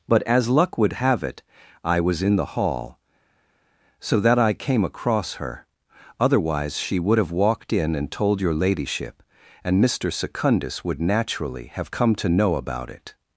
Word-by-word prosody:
But 115 -1 +4
as 120 0 +2
luck 155 +8 +3
would 105 -3 +3
have 130 -7 +1
it, 65 -2 -7 0.4
I 85 +1 +2
was 90 0 0
in 100 +1 +4
the 95 - -3
hall, - - -3 1.0
so 110 - +1
that 120 +2 +5
I 110 -3 +4
came 125 -4 0
across 85 - -2
her; - - -9 0.5
otherwise, 75 -2 +1
she 95 - -1
would 105 +6 +3
have 95 -6 +1
walked 100 +6 0
in 80 0 +1
and 70 -1 -4
told 105 -1 0
your 85 -4 +1
ladyship, 75 -8 -2 0.4
and 90 +2 +2
Mister 125 +1 +2
Secundus - - -1
would 75 - -4
naturally 85 - -2
have - - -7
come 115 -2 +2
to 100 - -2
know 90 +1 +3
about 60 0 -6
it! - - -15
95 Hz, 170 wpm, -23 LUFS, 80-115 Hz, 1.0 s, that